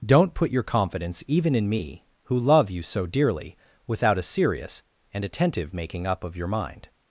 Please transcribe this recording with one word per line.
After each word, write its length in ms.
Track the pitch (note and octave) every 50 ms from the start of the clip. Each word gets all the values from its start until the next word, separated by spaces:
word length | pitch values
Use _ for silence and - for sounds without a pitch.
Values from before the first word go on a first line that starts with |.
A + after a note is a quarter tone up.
| -
Don't 300 | G#2+ C3+ D3+ F#3+ F3 -
put 180 | - E3+ B2+
your 120 | A#2+ B2+ -
confidence 600 | - - A#2 G2 F2 - F2+ E2+ F2 F2+ - -
even 260 | - C#3+ F3+ D#3+ E3 C3+
in 160 | A2+ G#2 G2+
me, 360 | A2 A2 E2 C#2+ C2+ - _ _ _ _ _
who 160 | - B2+ B2
love 300 | A#2 C3 D#3 D#3 B2 G2
you 120 | F#2 F2
so 240 | E2 - - G#2 F#2
dearly, 500 | F2 F2 C3+ D3 B2+ F2+ C#2+ - - - _ _ _ _ _ _
without 320 | - A2+ - B2 A2 G2+
a 60 | F#2 F2
serious 580 | - - F#3+ F3+ A#2+ E2+ B1 C#2 - - - _ _ _ _ _ _ -
and 100 | G2+ G2
attentive 500 | G2 - - F3 F3 - - D#2+ D2+ F#2
making 340 | F2 E2+ - - F2 F2+
up 160 | F#2+ F#2 - -
of 120 | E2+ E2+
your 120 | F2 E2+
mind.' 420 | F2+ G#2+ A2 F2+ C2 - - - - _ _ _ _